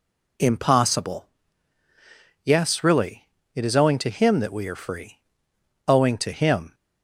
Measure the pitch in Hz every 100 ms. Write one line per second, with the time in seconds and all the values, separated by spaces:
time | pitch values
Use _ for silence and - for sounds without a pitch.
0 | _ _ _ _ 131 113 - 127 120 -
1 | 92 - _ _ _ _ _ _ _ _
2 | _ - _ _ - 156 165 - 160 156
3 | 92 - _ _ _ 131 117 127 151 139
4 | 123 - 226 196 - 104 95 87 - 87
5 | - _ _ _ _ _ _ _ - 135
6 | 131 117 107 87 156 110 82 _ _ _